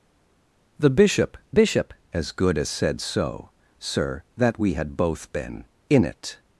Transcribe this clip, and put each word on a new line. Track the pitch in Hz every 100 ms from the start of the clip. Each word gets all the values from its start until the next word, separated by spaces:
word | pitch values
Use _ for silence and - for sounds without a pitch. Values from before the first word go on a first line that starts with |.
| _ _ _ _ _ _ _ -
"The | 147
bishop | 131 202 - - - _
bishop | - 220 - - - _
as | 87 76
good | - 92 78
as | 69
said | - 82 64
so, | - 107 73 58 - _ _ _
sir | - - 71 67 _
that | - 120 110
we | 101
had | 78 76 69
both | 87 78 -
been | 80 62 55 - _ _
in | 139
it. | 78 - - - _